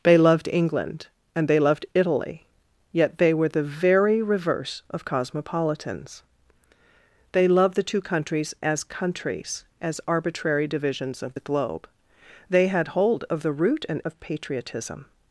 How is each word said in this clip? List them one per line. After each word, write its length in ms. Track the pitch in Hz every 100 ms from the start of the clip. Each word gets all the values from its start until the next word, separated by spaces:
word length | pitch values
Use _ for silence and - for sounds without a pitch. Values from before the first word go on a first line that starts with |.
They 140 | 170 170
loved 300 | 165 165 -
England 600 | 170 165 147 80 160 - _ _
and 120 | 165 151
they 120 | 151
loved 260 | 143 151 -
Italy; 540 | 185 180 139 - 160 _ _ _ _ _
yet 260 | 165 151 -
they 160 | 170
were 160 | 160 156
the 140 | 156
very 580 | 147 147 180 190 208 220
reverse 600 | 214 208 170 - 139 - _
of 160 | 135
cosmopolitans. 1200 | - 135 127 151 - 165 160 156 - 85 - - _ _ _ _ _ _ _ _ _ _ _
They 160 | 185 185
loved 280 | 180 190
the 80 | 190
two 180 | 196 202
countries 520 | - 165 147 156 151 -
as 220 | 151 156
countries, 800 | - - 180 180 156 90 - - _ _
as 200 | 170 151 -
arbitrary 600 | 165 170 - 160 147 151
divisions 560 | 151 143 131 131 127
of 120 | 127
the 80 | 131
globe. 480 | - 143 123 80 - _ _ _ - - _
They 180 | 180 185
had 200 | 185 160
hold 360 | 185 208 233 -
of 120 | 160
the 100 | 156
root 340 | 143 185 311 -
and 140 | 151
of 200 | 170 _
patriotism. 880 | - 151 - 135 - 113 - - 135 _ _